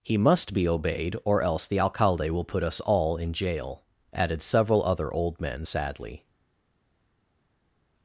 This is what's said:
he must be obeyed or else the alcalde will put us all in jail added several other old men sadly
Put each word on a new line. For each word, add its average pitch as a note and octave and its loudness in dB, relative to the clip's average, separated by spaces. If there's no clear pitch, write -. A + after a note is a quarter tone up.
he A2 0
must A#2 4
be F2+ 2
obeyed E2 -2
or G#2 2
else D#2+ 0
the G2 -2
alcalde F#2 2
will E2+ -2
put F2+ -2
us E2 -2
all E2+ 2
in E2 -4
jail E2+ -4
added E2 -2
several A2 2
other E2 -2
old E2+ -2
men C#2+ -4
sadly C#2 -6